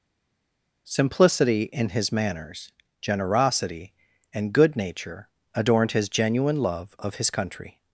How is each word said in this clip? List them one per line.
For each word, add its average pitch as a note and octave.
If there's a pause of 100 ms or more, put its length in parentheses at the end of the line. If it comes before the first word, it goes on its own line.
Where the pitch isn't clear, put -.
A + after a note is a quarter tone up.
(880)
Simplicity C3
in A#2
his G2+
manners, F2+ (300)
generosity, G2 (400)
and G#2
good D3+
nature F#2 (260)
adorned A2+
his G#2
genuine B2+
love F2+
of G2+
his -
country." - (120)